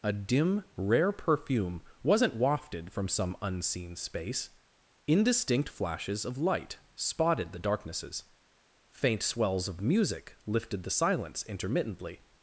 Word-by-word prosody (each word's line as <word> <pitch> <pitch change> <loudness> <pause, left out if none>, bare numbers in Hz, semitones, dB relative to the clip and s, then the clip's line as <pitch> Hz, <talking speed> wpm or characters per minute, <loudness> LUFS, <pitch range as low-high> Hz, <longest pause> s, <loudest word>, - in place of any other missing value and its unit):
A 105 - +2
dim, 140 - +2
rare 115 - +4
perfume 130 - 0 0.2
wasn't 210 - +4
wafted 115 - 0
from 100 -2 -3
some 90 -1 0
unseen 90 -3 -2
space; 90 - -4 0.6
indistinct 160 - +4
flashes 100 +3 -3
of 125 +1 -5
light 180 +6 -1 0.2
spotted 165 0 +1
the - - -10
darknesses; 100 -6 -3 0.6
faint 110 - 0
swells 95 -5 +1
of 95 -2 -7
music 185 - +1
lifted 105 -3 -2
the - - -7
silence - - +1
intermittently. - - -3
110 Hz, 120 wpm, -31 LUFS, 95-155 Hz, 0.6 s, rare